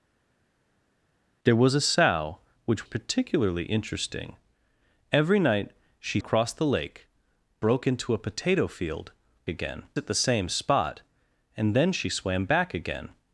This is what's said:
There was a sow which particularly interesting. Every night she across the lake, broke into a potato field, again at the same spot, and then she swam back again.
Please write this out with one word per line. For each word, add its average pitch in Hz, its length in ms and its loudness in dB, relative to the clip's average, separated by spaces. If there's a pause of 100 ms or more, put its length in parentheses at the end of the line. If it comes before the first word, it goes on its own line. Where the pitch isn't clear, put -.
(1400)
There 120 120 6
was 127 180 6
a 143 80 2
sow 85 580 2 (260)
which 113 220 0
particularly 107 840 -2
interesting. - 720 -6 (760)
Every 160 260 4
night 110 320 2 (280)
she - 200 -4
across 113 360 0
the 160 140 -2
lake, 90 420 -4 (520)
broke 120 260 2
into 123 260 0
a 104 60 0
potato 156 480 -2
field, 85 460 -6 (340)
again 78 500 -8
at 143 100 -4
the - 80 -2
same 104 340 0
spot, 104 520 -2 (540)
and 107 200 0
then 170 180 4
she - 160 -4
swam 92 360 -2
back 175 280 0
again. 71 420 -8 (180)